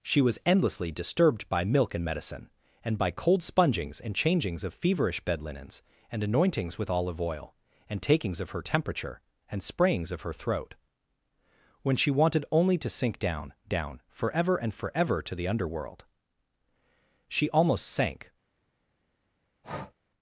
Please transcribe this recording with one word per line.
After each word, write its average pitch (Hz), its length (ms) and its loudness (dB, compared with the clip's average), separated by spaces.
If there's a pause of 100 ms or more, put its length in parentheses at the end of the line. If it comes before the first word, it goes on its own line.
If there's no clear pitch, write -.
She - 180 2
was 120 240 2
endlessly 131 460 2
disturbed 127 560 2
by 87 160 0
milk 120 300 2
and 85 100 -2
medicine, 78 460 -4 (340)
and 110 140 -2
by 95 140 0
cold 180 320 2
spongings 104 560 2
and 107 160 -6
changings 110 480 0
of 90 100 -4
feverish 160 460 0
bed 82 220 -2
linens, 69 420 -12 (280)
and 110 120 -4
anointings 107 540 0
with 101 120 -4
olive 90 320 0
oil, 82 340 -4 (320)
and 101 140 -4
takings 110 400 2
of 87 100 -4
her 85 120 -4
temperature, - 600 -4 (300)
and 101 100 -4
sprayings 98 520 0
of 82 100 -6
her 82 100 -6
throat: - 440 -4 (1040)
when 135 140 2
she 143 160 2
wanted 151 400 4
only 180 260 4
to 120 100 -4
sink - 300 0
down, 76 360 -4 (140)
down, 73 400 -4
forever 170 480 0
and 113 160 -4
forever 120 480 0
to - 140 -8
the 87 140 -2
underworld. 80 560 -4 (1200)
She - 240 -2
almost 151 340 4
sank. - 460 -2 (1900)